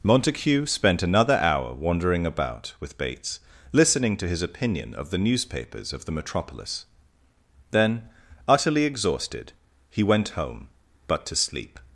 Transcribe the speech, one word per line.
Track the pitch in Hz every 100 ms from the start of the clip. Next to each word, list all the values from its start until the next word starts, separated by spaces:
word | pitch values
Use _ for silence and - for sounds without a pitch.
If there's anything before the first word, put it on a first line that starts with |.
Montague | 98 127 151 139 156 143
spent | 147 - 101 90
another | 87 101 131
hour | 135 82 71 60
wandering | 64 82 87 90 87
about | 85 78 67 58 - -
with | 73 -
Bates, | 65 - - - _ - -
listening | 139 160 139 120 101
to | 87
his | 85
opinion | 87 - 123 82 57
of | 57 73
the | 92
newspapers | 107 123 - 69 58 55 -
of | 69
the | -
Metropolis. | 78 - 90 - 60 50 - - _ _ _ _ _ _ _ _
Then, | 107 110 117 - _ _ - -
utterly | 139 170 151
exhausted, | 147 131 101 69 - 58 - _ _ _ _
he | -
went | 101 107 101
home; | - 69 57 55 _ _ _ -
but | 80 -
to |
sleep. | - - 67 52 - -